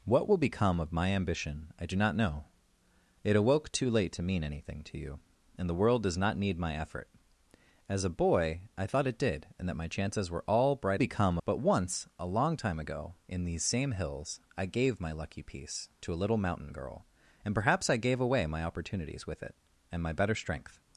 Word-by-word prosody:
What - - +4
will 205 -2 +6
become 100 - +2
of 80 0 -4
my 85 +3 +1
ambition 85 -4 -2
I 85 - -6
do 95 - -5
not 105 +2 +3
know. 80 -10 0 0.8
It 105 - +4
awoke 135 +9 +5
too 130 -2 +1
late 105 -7 +3
to 85 - -5
mean 90 -2 0
anything 75 0 -8
to - - -12
you, - - -10 0.4
and 90 -1 -2
the 85 - -1
world 115 +6 +5
does 95 -4 0
not 100 +2 +1
need 100 -3 0
my 85 -3 -2
effort. 80 -1 -7 0.8
As 95 0 -1
a 95 - +1
boy, 85 0 +3
I 95 +1 -3
thought 135 +2 +2
it 130 -4 -2
did, - - 0
and 90 - -4
that - - -4
my 80 0 -5
chances 100 +1 -2
were 85 - -4
all 135 +5 +5
bright 95 -6 0
become. 95 -4 +2
But - - +1
once, 90 0 +2
a 90 - -5
long 155 - +2
time 95 - -2
ago, 80 +3 -8
in 90 -1 -4
these 85 -2 -3
same 130 +2 +2
hills, 90 -8 -5 0.2
I 95 +2 -3
gave 120 +2 +1
my 80 -2 -4
lucky 80 0 -10
piece 70 - -8
to - - -5
a 85 - -4
little 115 +3 +2
mountain 85 -7 -2
girl, - - -12 0.4
and - - -2
perhaps - - +4
I - - +6
gave 125 +3 +1
away 125 -3 +3
my 80 +1 -4
opportunities 85 - -6
with - - -9
it, - - -11 0.4
and 85 0 -4
my 80 0 -2
better 100 +7 +2
strength. - - -7
95 Hz, 215 wpm, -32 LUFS, 85-110 Hz, 0.8 s, will